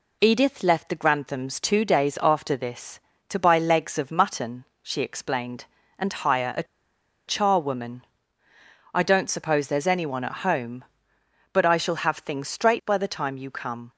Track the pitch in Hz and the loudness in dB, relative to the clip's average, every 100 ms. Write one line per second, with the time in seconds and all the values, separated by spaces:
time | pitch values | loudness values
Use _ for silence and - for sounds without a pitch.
0 | _ _ 220 226 269 - 180 165 - 165 | _ _ 4 4 2 2 2 2 0 0
1 | 156 147 139 131 131 - - 208 208 156 | 2 2 -2 -6 -6 -6 0 0 4 2
2 | 143 - 156 151 - 135 123 120 - - | 2 2 2 2 0 -4 -4 -10 -16 -20
3 | _ _ _ 190 175 165 165 165 160 - | _ _ _ 2 4 4 4 2 0 -6
4 | 135 160 196 - 117 123 - _ - - | -4 0 0 0 -8 -8 -16 _ -8 -6
5 | 123 - - 131 123 123 - _ _ - | -6 -6 -4 -4 -4 -12 -16 _ _ -6
6 | 196 - 151 127 123 - - _ _ _ | -6 -2 0 0 0 -6 -10 _ _ _
7 | _ _ - - 202 190 143 127 120 123 | _ _ -10 -2 2 2 0 -6 -8 -12
8 | _ _ _ _ _ _ - _ _ 175 | _ _ _ _ _ _ -20 _ _ -2
9 | 180 190 156 - - 147 139 143 175 185 | 4 2 2 -6 0 0 2 0 0 0
10 | 156 131 123 - 190 151 120 123 - _ | -2 -4 -6 -2 0 0 -2 -12 -16 _
11 | _ _ _ _ _ 190 175 170 - 160 | _ _ _ _ _ 0 2 2 0 0
12 | 165 151 - 139 143 - 226 233 - 202 | -2 -2 -6 -6 -8 2 2 2 0 -2
13 | 190 - 139 135 135 - 131 120 120 | -2 -4 -4 -4 -10 -8 -8 -8 -10